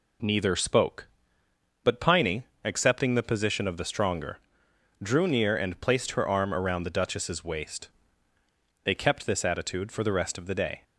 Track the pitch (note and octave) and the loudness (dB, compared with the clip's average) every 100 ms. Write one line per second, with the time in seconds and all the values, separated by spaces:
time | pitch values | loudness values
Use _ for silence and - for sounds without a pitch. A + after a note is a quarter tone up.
0 | _ _ G#2+ G#2 G2 F2 - A#2 F#2+ - | _ _ 0 2 2 0 4 4 4 -2
1 | - _ _ _ _ _ _ _ - A#2 | -20 _ _ _ _ _ _ _ 0 2
2 | E3 F3+ G#2+ G2+ - _ - - C3 B2 | 4 4 2 -2 -8 _ -6 2 2 4
3 | C3 A#2+ - A2 G#2+ - G2+ F2 E2+ - | 2 0 0 0 0 0 -2 -4 -6 0
4 | G2+ E2+ C#2 - _ _ _ _ _ _ | 0 0 -6 -12 _ _ _ _ _ _
5 | G2+ C#3 F#3 B2+ G#2 G#2 F#2+ F2+ - B2+ | 0 2 2 2 2 0 -2 -2 0 0
6 | - - F2+ G2 G2 F#2 F#2 F2+ F2 F#2+ | 0 -2 0 0 0 0 -2 -2 -2 -2
7 | F#2 G2 - E2 E2 D#2+ D2+ - - _ | -2 -4 -6 -8 -6 -6 -6 -12 -16 _
8 | _ _ _ _ _ _ _ _ - F#2+ | _ _ _ _ _ _ _ _ -2 2
9 | D3 C#3+ - G2+ F#2 E2+ - F#2 G2+ - | 2 0 -2 0 0 -2 -4 -6 -6 -2
10 | G#2+ F#2+ E2+ - F2+ F#2+ E2+ C#2+ _ | 0 0 -2 -6 -4 -2 -2 -4 _